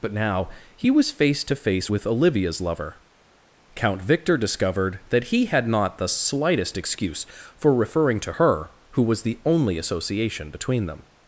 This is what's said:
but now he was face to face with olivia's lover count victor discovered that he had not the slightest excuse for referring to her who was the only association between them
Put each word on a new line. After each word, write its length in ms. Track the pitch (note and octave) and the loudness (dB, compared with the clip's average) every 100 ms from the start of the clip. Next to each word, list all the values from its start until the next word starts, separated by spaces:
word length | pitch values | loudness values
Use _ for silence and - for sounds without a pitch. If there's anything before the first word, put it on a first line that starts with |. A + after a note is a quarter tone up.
but 100 | A2 | -4
now 360 | G#2 A2 F#2+ F#2 - - | -2 -2 -2 -4 -10 -20
he 160 | - A#3+ | -2 2
was 200 | D4 C#4 | 4 2
face 320 | - D3 C#3+ | 2 2 2
to 100 | - | -2
face 360 | C#3 G#2+ F#2+ - | -2 0 0 0
with 200 | G#2 G#2 | -2 0
olivia's 540 | A#2 E3+ A#2+ F2+ D#2+ | 2 2 2 -2 -2
lover 380 | F2 D#2+ D2+ - _ _ _ _ _ _ _ - | -4 -4 -8 -14 _ _ _ _ _ _ _ -2
count 240 | A2 F#2 | -2 0
victor 380 | F#2 E3 - D#3 | 0 0 2 2
discovered 600 | G#2 - F#2+ F#2 F#2+ F#2 - | 0 0 0 0 -2 -4 -2
that 140 | B2 | -2
he 200 | - A#3+ | 2 0
had 240 | A#3 D3 A#2 | 2 0 2
not 300 | A2 F#2+ - | 0 0 -2
the 100 | F2+ | -2
slightest 680 | - - C#3 D#3 D3 F2+ G2 | 0 -2 0 0 0 -2 -4
excuse 480 | - - G2 D2+ - - - - | -6 -4 -4 -4 -8 -12 -20 2
for 180 | D3+ | 4
referring 440 | B2+ G#2+ D#3+ D3 G#2+ | 4 2 2 2 0
to 120 | - | -4
her 400 | E2+ E3 E2 D#2 - _ | 2 2 2 -6 -16 _
who 100 | - | 0
was 220 | A2+ A2 | 2 2
the 160 | A2+ A#2 | -2 -2
only 340 | D3+ E3 A#2+ E2 | 0 2 2 0
association 760 | - F2 - G2+ A2+ - D2+ | -2 -4 -4 -2 -4 -6 -12
between 340 | C#2+ - B2+ F2+ | -8 -2 -2 -2
them 200 | D2 - _ | -8 -18 _